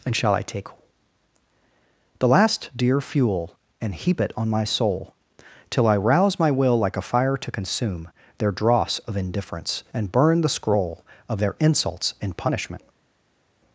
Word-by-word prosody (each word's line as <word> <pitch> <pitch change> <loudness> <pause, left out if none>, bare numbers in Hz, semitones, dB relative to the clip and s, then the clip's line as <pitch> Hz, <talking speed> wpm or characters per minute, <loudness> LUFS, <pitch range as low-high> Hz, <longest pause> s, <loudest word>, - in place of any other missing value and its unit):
And - - -1
shall - - +3
I - - +1
take - - -8 1.5
The 130 - +3
last 210 - +4
dear 125 +3 +2
fuel 110 - -1 0.2
and 105 -5 -5
heap 180 - -1
it - - -1
on 110 0 -2
my 110 0 0
soul 105 - -1 0.5
Till 120 - +2
I 105 -1 +5
rouse 180 - +3
my 160 -3 +4
will 130 -3 +3
like 95 -4 -1
a - - -1
fire 130 +7 +1
to 130 -2 -8
consume 95 -4 -4 0.3
Their 105 - 0
dross 115 +5 +2
of 105 -3 -8
indifference, 90 -3 -5
and 105 -5 -4
burn 160 - +4
the 155 - +2
scroll 100 -9 -1 0.2
Of 110 - -4
their 100 -2 0
insults 155 -1 +2
in - - -5
punishment? - - -4
115 Hz, 160 wpm, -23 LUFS, 100-135 Hz, 1.5 s, I